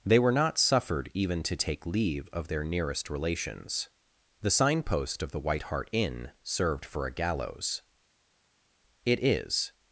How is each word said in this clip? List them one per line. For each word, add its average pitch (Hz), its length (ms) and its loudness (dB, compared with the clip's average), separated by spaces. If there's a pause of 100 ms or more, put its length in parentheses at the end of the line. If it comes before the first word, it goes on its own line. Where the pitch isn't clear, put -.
They 110 140 8
were 123 120 6
not 151 260 2
suffered 78 560 2
even 87 300 0
to - 120 -2
take - 300 -4
leave 85 480 0
of 80 140 -4
their 76 160 -2
nearest 80 460 -2
relations. 73 800 -4 (520)
The 104 100 2
signpost 131 720 2
of 76 100 -4
the 78 80 -4
White 76 240 0
Hart - 280 -4
Inn 65 400 -2 (100)
served 80 440 0
for 71 200 -4
a 65 60 -4
gallows. 67 720 -4 (1200)
It 123 180 2
is - 500 0 (180)